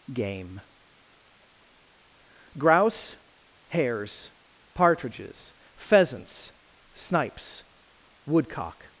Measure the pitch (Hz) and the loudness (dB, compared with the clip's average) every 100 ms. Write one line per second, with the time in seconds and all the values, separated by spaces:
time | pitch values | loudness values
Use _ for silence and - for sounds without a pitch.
0 | - 127 101 98 90 92 - _ _ _ | -6 -4 -4 -6 -10 -14 -18 _ _ _
1 | _ _ _ _ _ _ _ _ _ _ | _ _ _ _ _ _ _ _ _ _
2 | _ _ - - - - 156 165 220 - | _ _ -20 -20 -18 0 4 6 4 0
3 | - - - _ _ _ _ 170 131 110 | -10 -12 -20 _ _ _ _ 0 0 0
4 | 104 - - _ _ _ _ - 175 165 | -6 -10 -14 _ _ _ _ 4 4 4
5 | 127 - 98 - - - - - - 202 | -2 -8 -14 -14 -18 -20 -20 -20 4 6
6 | 160 113 87 - - - _ _ - - | 6 0 -12 -12 -12 -16 _ _ -20 -14
7 | - 175 123 - - - - _ _ _ | -2 -2 -2 -8 -14 -14 -18 _ _ _
8 | - _ - 160 135 - 85 - - _ | -20 _ 2 2 2 -6 -10 -12 -20 _